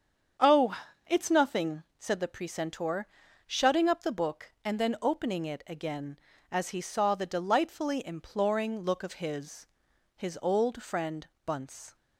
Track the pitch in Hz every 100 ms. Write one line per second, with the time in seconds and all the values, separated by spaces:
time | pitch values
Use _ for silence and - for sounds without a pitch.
0 | _ _ _ - 277 294 240 190 - _
1 | _ 349 - 320 277 202 165 156 - _
2 | - 190 180 - 175 - 165 - 165 180
3 | 208 _ - _ _ - 262 294 339 339
4 | - 185 160 - - _ 214 208 226 233
5 | - 330 262 180 160 147 - 160 160 147
6 | 143 143 _ _ _ 180 180 185 - -
7 | 202 196 185 175 185 240 330 - 294 277
8 | - 165 - 208 202 214 220 220 185 185
9 | 185 - 160 147 147 - - _ _ _
10 | _ _ 185 165 180 202 240 240 - 180
11 | 160 156 - _ - 147 135 - - _
12 | _